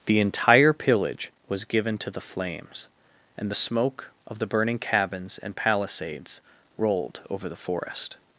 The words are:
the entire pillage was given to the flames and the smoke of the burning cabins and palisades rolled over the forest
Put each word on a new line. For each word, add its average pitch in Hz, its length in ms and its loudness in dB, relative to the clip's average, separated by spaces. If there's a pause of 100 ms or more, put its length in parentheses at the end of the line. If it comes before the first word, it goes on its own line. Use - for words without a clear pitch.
the 107 140 4
entire 120 540 6
pillage 95 580 0 (160)
was 98 160 -4
given 110 360 0
to - 100 -6
the 95 120 -8
flames 85 680 -8 (500)
and 104 140 -4
the 101 40 -2
smoke 117 520 -2 (220)
of 107 120 -10
the 113 60 0
burning 110 320 0
cabins 95 640 -2
and 101 140 -10
palisades 95 840 -2 (380)
rolled 98 420 -2 (100)
over 95 200 -6
the 82 60 -10
forest - 600 -6 (220)